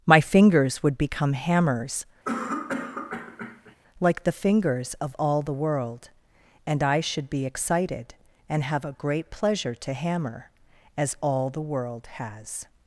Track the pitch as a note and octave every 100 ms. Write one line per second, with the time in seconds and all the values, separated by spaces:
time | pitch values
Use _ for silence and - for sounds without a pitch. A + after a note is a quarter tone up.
0 | - D#3+ - G3 G#3 E3 C3+ - D3+ C3
1 | D3 - C#3+ C3+ E3 F3 E3+ A#2+ B2+ -
2 | - _ - - - - - - - -
3 | - - - - - - - _ _ -
4 | F3 E3+ - - G3 A3 F#3 B2+ B2+ -
5 | C#3+ - D3 D3 D3 C#3 D#3 C#3+ A#2+ A#2+
6 | - _ _ _ _ _ - D3+ C#3+ D3+
7 | D#3+ - C3+ C#3+ C3 - - E3+ F3+ A#2
8 | A#2+ - - _ - D3+ C#3 D3+ D3 C3+
9 | C#3+ D3+ - - G#3+ G#3 C3 A#2 - C3
10 | E3 F3 C#3 A2+ - _ - - - -
11 | C#3+ - D3 C3 C3 D3+ D3+ C#3+ A#2+ A#2
12 | - - A#2 G#2+ - - - _